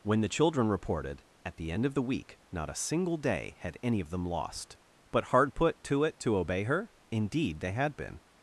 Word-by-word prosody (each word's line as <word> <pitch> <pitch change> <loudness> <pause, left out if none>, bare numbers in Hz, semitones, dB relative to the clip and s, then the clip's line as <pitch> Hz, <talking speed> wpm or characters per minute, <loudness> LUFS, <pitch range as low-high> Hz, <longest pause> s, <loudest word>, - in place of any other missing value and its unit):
When 105 +1 +3
the 105 - +1
children 150 -7 +4
reported 80 -8 -2 0.2
at - - -8
the 80 0 -6
end 110 +10 0
of 145 0 -1
the 140 - +2
week, 130 +2 -4
not 75 -2 -5
a - - -9
single 170 +2 0
day 145 -4 -2
had - - -8
any 120 -3 +2
of 85 -5 -5
them 90 -1 -3
lost. 85 -2 -5 0.3
But - - +1
hard 130 0 +6
put 165 0 +2
to 145 0 +3
it 160 - -1
to 110 -5 +2
obey 90 +1 0
her? 195 - 0 0.2
Indeed 105 -8 0
they 90 +2 -3
had 140 +4 0
been. - - -10
115 Hz, 220 wpm, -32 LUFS, 90-145 Hz, 0.3 s, hard